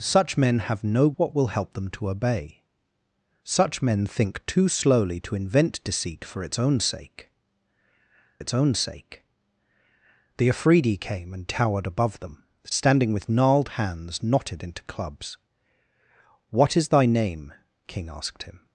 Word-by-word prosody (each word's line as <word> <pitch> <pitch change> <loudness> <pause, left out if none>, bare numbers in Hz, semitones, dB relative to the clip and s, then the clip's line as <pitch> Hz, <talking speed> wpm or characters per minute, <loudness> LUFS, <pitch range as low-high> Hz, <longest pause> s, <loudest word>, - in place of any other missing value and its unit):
Such 190 -1 +3
men 125 -5 +2
have 115 -3 -4
no 125 +8 +3
what 155 +2 -1
will 135 -8 0
help 100 -3 -4
them 95 -1 -7
to 100 0 -6
obey! 100 -6 -4 0.8
Such - - +1
men 110 -6 +1
think 100 0 -3
too 185 0 +3
slowly 115 - +2
to 90 +3 -6
invent 135 - +1
deceit 90 -4 -4
for - - -9
its - - -5
own 130 0 +2
sake - - -4 1.1
its - - -7
own 135 0 +3
sake!" - - -5 1.1
The 120 - +3
Afridi 155 -4 +4
came 90 -1 -8
and 90 -1 -12
towered 100 -4 -1
above 100 +3 -2
them, - - -15 0.2
standing 135 -4 +3
with 100 -3 -5
gnarled 130 +3 +3
hands 85 -5 -5
knotted 115 -7 -1
into 85 -1 -12
clubs. 70 -2 -9 1.1
"What 145 +8 +3
is 160 -2 +2
thy 145 -3 +6
name?" 100 - 0 0.3
King 90 -4 -9
asked 75 -2 -8
him. - - -20
110 Hz, 145 wpm, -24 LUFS, 95-135 Hz, 1.1 s, thy